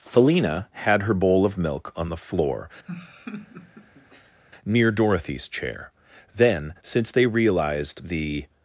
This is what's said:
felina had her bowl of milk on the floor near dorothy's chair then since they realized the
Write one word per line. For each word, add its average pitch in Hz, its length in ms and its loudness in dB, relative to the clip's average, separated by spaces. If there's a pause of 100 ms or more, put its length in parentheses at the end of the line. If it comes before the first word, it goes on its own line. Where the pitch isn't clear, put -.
felina 120 680 2
had 104 320 0
her 110 100 0
bowl 95 320 4
of 98 140 -2
milk 76 360 -4
on 85 140 -6
the 80 160 -10
floor 69 460 -4 (2000)
near 113 260 4
dorothy's 101 560 0
chair - 460 -10 (420)
then 87 400 2 (100)
since - 280 -2
they 127 140 2
realized 82 840 0
the 76 380 -4 (180)